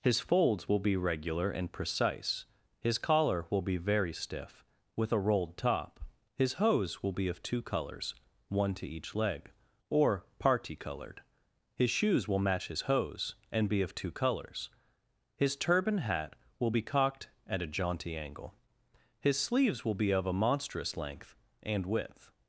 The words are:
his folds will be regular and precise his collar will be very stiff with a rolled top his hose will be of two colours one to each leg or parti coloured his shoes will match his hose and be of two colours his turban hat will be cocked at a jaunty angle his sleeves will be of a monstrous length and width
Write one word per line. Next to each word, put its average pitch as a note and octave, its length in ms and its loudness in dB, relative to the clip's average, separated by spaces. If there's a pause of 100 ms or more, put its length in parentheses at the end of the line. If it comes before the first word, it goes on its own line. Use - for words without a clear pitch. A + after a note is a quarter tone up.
his A#2+ 180 2
folds D3 480 2
will G#2 120 4
be G2+ 160 2
regular E2+ 560 0
and F2 200 -4
precise - 760 -2 (340)
his A#2 180 0
collar C#3 540 2
will G2+ 100 2
be F#2 160 0
very F#2 360 0
stiff - 500 -10 (320)
with A2 180 0
a A2 60 2
rolled F#2+ 380 0
top A2 420 -2 (340)
his C3 200 2
hose D#3+ 500 0
will G2 80 0
be F#2 160 0
of F2 160 -4
two B2 180 -2
colours - 540 -4 (340)
one G2+ 240 2
to F#2 140 -6
each D#2 260 -10
leg G2 380 -2 (400)
or C3+ 340 2 (140)
parti B2 360 2
coloured C#2+ 460 -10 (540)
his B2 160 4
shoes E3 360 2
will G2 120 2
match F#2+ 280 0
his - 140 -6
hose A#2+ 540 -2 (160)
and A2 180 2
be G2+ 140 2
of F2 100 -4
two - 180 -4
colours - 600 -4 (640)
his C#3 180 2
turban F#3 440 0
hat E2+ 360 -2 (220)
will A#2 140 2
be A2+ 120 2
cocked C3+ 460 -2 (180)
at F#2 160 -2
a E2 60 -4
jaunty E2+ 480 -2
angle D2 400 -10 (640)
his C#3 180 2
sleeves A#3+ 460 0
will G#2+ 120 0
be G2+ 160 2
of F#2+ 140 2
a F#2 60 2
monstrous G#2 640 0
length D2 400 -8 (260)
and G2+ 240 -2
width - 460 -4 (180)